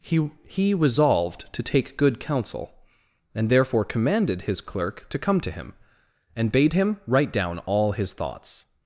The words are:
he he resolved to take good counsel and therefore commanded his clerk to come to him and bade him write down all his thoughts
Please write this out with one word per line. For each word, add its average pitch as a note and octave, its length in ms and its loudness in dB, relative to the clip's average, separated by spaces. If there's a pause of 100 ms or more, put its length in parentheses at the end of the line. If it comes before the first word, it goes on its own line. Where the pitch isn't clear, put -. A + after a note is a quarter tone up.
he D#3 300 0 (120)
he G3 300 -2
resolved B2 800 2
to - 80 -6
take - 340 0
good C#3 240 2
counsel - 520 -6 (640)
and A2 140 0
therefore B2 360 4
commanded B2 580 0
his G2 160 -2
clerk - 500 -6
to - 100 -6
come G3 220 0
to F2+ 100 -6
him C2+ 220 -12 (600)
and A2+ 160 0
bade D3 220 4
him G3 320 0
write C3+ 260 2
down F2 280 -2
all G#2 320 0
his G2+ 220 -4
thoughts - 520 -8 (200)